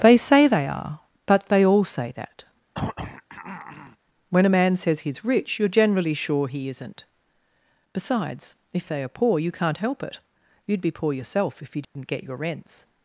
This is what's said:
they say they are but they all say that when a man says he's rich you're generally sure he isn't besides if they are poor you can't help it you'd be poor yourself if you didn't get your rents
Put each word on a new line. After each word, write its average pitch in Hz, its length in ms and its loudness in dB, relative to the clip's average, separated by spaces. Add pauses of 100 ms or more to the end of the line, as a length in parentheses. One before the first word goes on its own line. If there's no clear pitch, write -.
they 240 160 8
say 285 300 6
they 175 180 2
are 151 360 -8 (260)
but 196 220 2
they 196 140 4
all 196 200 4
say 123 320 -6
that - 300 -16 (1800)
when 180 160 4
a 190 120 4
man 185 200 4
says 165 240 -2
he's 143 240 -8
rich 247 340 -2
you're 202 160 0
generally 190 380 2
sure 143 340 -2
he 135 220 -8
isn't - 360 -14 (920)
besides 180 640 -6 (180)
if 175 120 -4
they 143 160 -6
are 127 140 -10
poor 220 220 2
you 170 120 -2
can't 165 280 -2
help 240 240 -6
it - 160 -12 (480)
you'd 202 160 -2
be 170 80 0
poor 151 240 -4
yourself 147 480 -4
if - 120 -18
you 151 60 -4
didn't 135 320 -12
get 131 120 -8
your 131 120 -10
rents - 480 -10 (200)